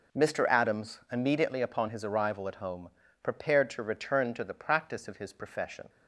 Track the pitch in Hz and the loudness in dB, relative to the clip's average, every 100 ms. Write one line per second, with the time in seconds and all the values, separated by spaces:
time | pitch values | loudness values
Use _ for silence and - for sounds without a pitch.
0 | _ 131 151 151 - 120 117 107 110 - | _ 2 2 4 4 6 4 0 -4 -14
1 | _ 123 131 147 160 131 120 - 110 113 | _ -2 0 2 0 0 -2 0 -2 -2
2 | 104 107 104 101 98 - 95 90 85 _ | -2 0 0 -2 -6 -6 -8 -8 -12 _
3 | _ _ - 117 156 143 131 - 110 110 | _ _ -6 -4 4 4 4 -2 -4 -4
4 | - 139 120 117 98 - - 156 - 113 | 0 2 2 -2 -8 -8 0 0 0 -10
5 | - 98 98 - 104 - 85 - - _ | -10 -10 -12 -10 -10 -6 -8 -8 -16 _